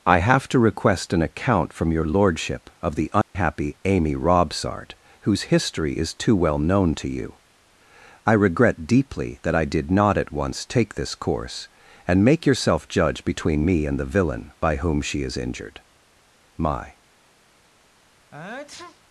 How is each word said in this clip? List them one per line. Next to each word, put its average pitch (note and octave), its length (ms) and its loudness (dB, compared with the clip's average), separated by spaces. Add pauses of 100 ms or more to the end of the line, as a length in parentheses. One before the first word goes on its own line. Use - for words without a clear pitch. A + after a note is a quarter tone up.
I F#2 120 6
have B2 300 2
to - 120 2
request G#2+ 540 2
an F2 80 2
account E2+ 520 0
from E2 180 -2
your D#2+ 160 0
lordship D#2+ 640 0 (100)
of D#2 140 -4
the D#2 180 -4
unhappy D#2 720 -2
Amy E2+ 300 2
Robsart, F2 800 -2 (260)
whose - 320 0
history D#2 440 -2
is D#2+ 180 -4
too A#2+ 200 2
well E2 220 2
known E2+ 380 2
to - 140 -8
you. A#1+ 260 -8 (920)
I G#2+ 80 4
regret G2 540 2
deeply D#2+ 560 0
that E2 120 0
I D#2+ 100 2
did D2 260 -2
not G2+ 260 4
at - 140 -2
once C#2+ 340 -6
take - 300 -2
this - 180 -6
course, - 540 -6 (400)
and F#2+ 180 4
make D3+ 220 4
yourself G#2 400 0
judge D2+ 360 0
between D#2+ 440 0
me E2 200 2
and C#2 140 -4
the C#2 60 -4
villain C#2+ 560 -2
by D#2 160 0
whom D2+ 240 0
she C#2 220 -6
is B1+ 140 -8
injured. A#1+ 440 -10 (760)
My D2 420 -4 (2000)